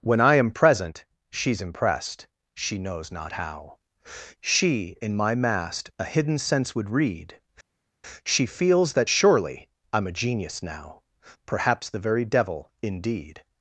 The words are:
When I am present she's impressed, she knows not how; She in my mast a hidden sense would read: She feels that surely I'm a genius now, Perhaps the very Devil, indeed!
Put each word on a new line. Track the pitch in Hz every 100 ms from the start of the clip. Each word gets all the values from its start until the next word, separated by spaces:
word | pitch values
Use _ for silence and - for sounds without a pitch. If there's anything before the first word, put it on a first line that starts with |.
When | 110 117
I | 123 147
am | 117
present | - 160 110 87 - _ _ _
she's | - 135 110
impressed, | 92 82 110 73 - - - _ _
she | - - 101
knows | 95 85 78
not | 85 80
how; | - 80 76 73 - _ _ - - - _
She | - - 185 123 90 -
in | 107
my | 104 104
mast | 120 123 101 82 - - -
a |
hidden | - 156 151 151
sense | - 139 127
would | 117 101
read: | 123 143 82 80 - _ _ _ _ _ _ - - -
She | -
feels | 127 - 180 180 170
that | 135 117
surely | - 202 139 80 64 - _ _
I'm | 107 95
a |
genius | 85 120 117 80 -
now, | 85 78 73 - _ _ - - -
Perhaps | - 127 120 -
the | 104
very | 110 113
Devil, | 113 127 98 78 - _
indeed! | 107 92 113 107 73 80 _ _